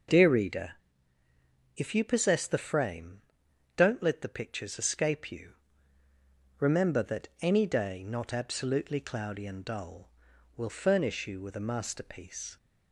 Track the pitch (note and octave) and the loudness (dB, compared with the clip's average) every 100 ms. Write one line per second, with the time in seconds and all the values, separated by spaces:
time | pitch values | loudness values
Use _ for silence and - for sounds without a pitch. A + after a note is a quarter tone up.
0 | - E3 F3+ B2 F#2+ F2+ F2 - _ _ | 6 8 8 6 2 -4 -8 -14 _ _
1 | _ _ _ _ _ _ _ - - G#3+ | _ _ _ _ _ _ _ -8 -2 0
2 | A3 A#3 - E3 - D3 - D#3 A#2+ E2+ | 2 2 4 2 2 -4 0 0 0 -4
3 | E2+ G2 _ _ _ _ _ - F#3 B3 | -12 -18 _ _ _ _ _ 4 4 6
4 | E3+ D3 B2 - A2+ - G#2 - - - | 0 0 -8 -8 -8 -8 -8 -4 -4 0
5 | D#3 D3+ - E2+ E2+ _ _ _ _ _ | 0 -2 -8 -14 -16 _ _ _ _ _
6 | _ _ _ _ _ _ C#3+ D#3+ F#3+ C3 | _ _ _ _ _ _ 2 4 4 2
7 | G#2+ G#2+ - _ E3+ G#3 G3+ B2 G2 F#2 | -2 -6 -8 _ 2 2 4 0 -2 -6
8 | F#2+ A#2 A#2 A#2+ A#2+ - C3 C3+ - C#3+ | -6 -6 -4 -6 -4 -6 0 -2 -2 -6
9 | - A2+ G#2+ G2+ G2+ F#2+ F#2 A2 F2 F2 | -4 -6 -6 -6 -8 -8 -8 -8 -8 -14
10 | F#2 _ _ _ _ - A2+ - F#3+ G3 | -20 _ _ _ _ -8 -8 0 2 4
11 | C3 - - F#2+ G2 G#2 G#2+ A#2+ G#2+ - | 2 -4 -8 -8 -8 -6 -4 -4 -4 -10
12 | - - E2+ - - - _ _ _ | -12 -14 -14 -12 -12 -14 _ _ _